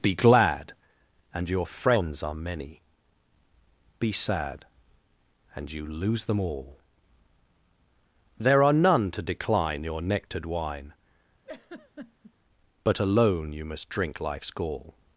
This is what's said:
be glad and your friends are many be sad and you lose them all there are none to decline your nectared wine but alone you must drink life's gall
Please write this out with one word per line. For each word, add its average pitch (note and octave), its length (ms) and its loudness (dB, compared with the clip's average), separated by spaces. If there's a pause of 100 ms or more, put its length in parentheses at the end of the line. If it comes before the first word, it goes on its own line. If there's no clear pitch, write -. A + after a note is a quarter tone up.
be F#2+ 140 0
glad G#2 580 6 (580)
and F2 160 -4
your F2+ 200 -2
friends F2+ 560 0
are D2+ 100 -6
many D#2 480 -10 (1160)
be A2+ 120 0
sad D2+ 540 -2 (880)
and C#2+ 160 -10
you D2+ 140 -8
lose F#2 400 -4
them G#2 140 -2
all C#2 400 -6 (1600)
there C#3 240 6
are C#3+ 100 6
none D3+ 380 4
to G2 100 -6
decline E2+ 600 0
your D#2+ 180 -4
nectared F2+ 460 -4
wine D2+ 460 -6 (1900)
but A2 160 0
alone G2 500 2
you D2+ 140 -10
must D#2 240 -10
drink E2+ 320 -4
life's D2 300 -6
gall D2+ 440 -8 (220)